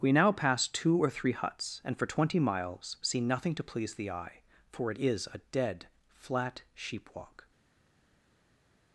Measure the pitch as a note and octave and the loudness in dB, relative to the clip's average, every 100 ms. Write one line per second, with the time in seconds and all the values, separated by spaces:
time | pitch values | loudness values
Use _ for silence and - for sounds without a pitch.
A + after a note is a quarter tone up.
0 | C#3 C#3+ G3 G3+ C#3+ B2 - - E3 F3 | 6 8 6 4 2 2 0 2 4 4
1 | D3 - C3 A#2 - - - - C3 B2+ | 2 2 -2 0 -4 -4 -10 -8 -6 -2
2 | B2 - D#3+ F3+ C3 F#2+ F2+ F2+ - - | 0 2 2 4 2 0 -4 -8 -12 -8
3 | - C3 A#2+ B2+ F3 D#3+ - A#2+ A2 - | -4 -2 0 0 -2 -4 -4 -4 -6 -6
4 | G2+ F2 E2+ - _ _ _ - A#2+ G#2+ | -6 -6 -8 -16 _ _ _ -6 -4 0
5 | C3+ G#2+ - F#2+ _ C3+ A#2+ F2 - _ | 0 0 -4 -12 _ -2 -2 -4 -14 _
6 | _ _ - B2+ B2 - - - - G#2 | _ _ -4 -2 -2 -8 -20 -14 -10 -10
7 | - - - - _ _ _ _ _ _ | -10 -16 -16 -20 _ _ _ _ _ _
8 | _ _ _ _ _ _ _ _ _ | _ _ _ _ _ _ _ _ _